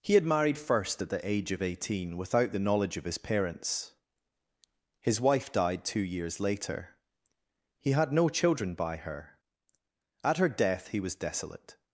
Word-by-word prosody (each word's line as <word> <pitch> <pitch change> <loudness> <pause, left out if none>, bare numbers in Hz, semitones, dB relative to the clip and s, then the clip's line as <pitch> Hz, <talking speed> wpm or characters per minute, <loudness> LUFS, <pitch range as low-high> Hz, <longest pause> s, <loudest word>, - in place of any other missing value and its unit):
He 205 - +3
had 200 - +8
married 150 -2 +3
first 115 -10 0
at - - -5
the - - -2
age 100 -2 -1
of 95 - -3
eighteen 90 -1 -3
without 120 +7 +2
the 100 - -2
knowledge 100 -2 +1
of - - -7
his 85 -1 -3
parents. 95 -6 -2 1.1
His 115 -1 +2
wife 135 +1 +3
died 90 0 +1
two 110 - -1
years 90 -3 -4
later. 100 0 -3 0.8
He 140 -1 0
had 150 0 +3
no 165 +1 +5
children 150 - +2
by 80 -1 -3
her. 80 -1 -11 0.8
At 160 - +3
her 185 -2 +5
death 95 -1 0
he 105 - -2
was 95 -2 -4
desolate. - - -6
100 Hz, 165 wpm, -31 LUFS, 90-140 Hz, 1.1 s, had